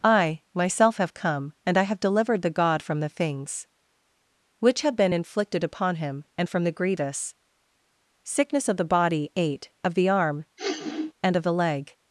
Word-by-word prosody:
I 180 -8 +5
"myself 210 +6 +4
have 185 -4 -1
come, 145 -3 -3
and 180 +1 +2
I 190 - +7
have 205 0 -3
delivered 215 +2 +2
the 175 - +1
god 165 -1 +2
from 155 -1 -3
the 150 - -2
things 145 -3 -4 0.9
"which 245 +2 +4
have 295 -4 +1
been 195 -5 +4
inflicted 180 +2 -2
upon 180 +2 -1
him, 145 -2 -6
and 175 0 0
from 180 -1 -1
the 170 - +1
grievous 160 -5 -2 0.9
"sickness 285 -3 +1
of 205 - 0
the 185 -1 -2
body 170 -4 +2
(eight) 155 -7 -2
of 185 -2 -1
the 185 0 +4
arm, 160 -6 +2 0.8
and 185 -1 +3
of 180 - +2
the 175 0 +1
leg. 155 -5 -1
175 Hz, 175 wpm, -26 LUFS, 160-195 Hz, 0.9 s, I